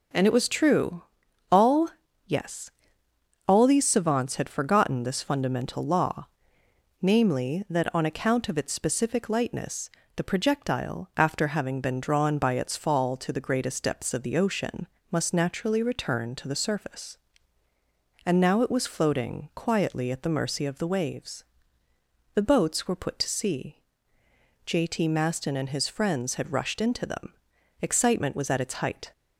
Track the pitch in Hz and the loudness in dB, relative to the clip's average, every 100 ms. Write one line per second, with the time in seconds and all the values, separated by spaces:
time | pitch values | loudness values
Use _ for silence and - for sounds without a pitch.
0 | _ 175 202 208 - - 311 185 - 175 | _ 2 4 4 2 2 4 4 2 -6
1 | _ _ _ _ _ 185 233 294 330 _ | _ _ _ _ _ 6 6 4 0 _
2 | _ _ _ 151 - - - _ _ _ | _ _ _ -4 -4 -14 -16 _ _ _
3 | _ _ _ _ - 196 254 285 - - | _ _ _ _ 4 6 8 6 4 2
4 | 170 139 127 - 135 - 139 208 - 127 | 2 0 0 -4 -4 -2 2 4 4 0
5 | 123 131 - 143 131 127 131 - 131 180 | -2 -6 -4 -2 0 -2 -4 -6 0 0
6 | 139 - - _ _ _ _ _ _ _ | 0 -4 -14 _ _ _ _ _ _ _
7 | 180 220 220 135 127 170 208 170 165 170 | 2 4 4 2 0 -4 -2 0 0 0
8 | 156 - 220 240 226 151 - - 160 - | 0 0 0 0 0 -4 -4 -4 -2 0
9 | 226 233 - 220 240 - - - - _ | 0 -2 -2 -2 -2 -4 -8 -10 -12 _
10 | _ - - 185 285 285 - 127 - - | _ -10 -2 0 2 0 -2 -2 -4 -8
11 | 185 - 156 - 151 151 131 135 131 127 | -8 0 0 2 -2 0 -2 -2 -2 -4
12 | 131 147 151 147 135 127 - - 160 143 | 0 2 2 2 0 0 -4 -4 0 0
13 | 127 131 - 131 - 131 127 - - - | 0 -4 -6 -6 -2 -2 -2 -2 -4 -4
14 | - 123 131 160 196 - - - 175 _ | -4 -4 -2 0 0 -2 -6 -8 -12 _
15 | _ 170 - 175 170 - 220 220 233 247 | _ -2 0 0 0 -2 -2 0 0 -4
16 | - 117 117 127 131 147 - 208 - - | -2 -2 -2 -8 -6 -4 -2 -4 -6 -14
17 | - - _ _ _ _ _ _ _ _ | -16 -18 _ _ _ _ _ _ _ _
18 | _ _ 180 180 180 208 254 254 - - | _ _ 2 4 6 4 2 0 -2 0
19 | 156 135 117 92 151 - - 220 165 - | 2 2 -4 -8 -12 -8 -2 0 0 -2
20 | 123 131 165 151 123 - 143 135 170 190 | -4 -4 -2 -2 -2 -2 -4 -4 -4 -2
21 | 147 127 - - _ _ _ _ _ _ | -4 -6 -14 -16 _ _ _ _ _ _
22 | _ _ _ - 208 277 160 - - 180 | _ _ _ -2 4 4 4 -2 -6 -4
23 | - - - - 208 139 147 - _ _ | -6 -4 -6 -2 -2 -4 -8 -16 _ _
24 | _ _ _ _ _ _ - 175 165 - | _ _ _ _ _ _ -2 -2 0 0
25 | 160 160 160 165 160 139 135 143 - - | 0 2 0 -2 -4 -4 -4 -4 -4 -2
26 | 208 143 127 - - 135 - - 226 240 | -2 0 -4 -4 -2 -2 -2 -2 -2 -2
27 | - - - _ _ _ _ _ 165 - | -6 -8 -10 _ _ _ _ _ -2 2
28 | 240 240 139 - 143 131 127 - 147 - | 2 2 0 -2 0 0 -2 -4 -4 -4
29 | - _ _ | -14 _ _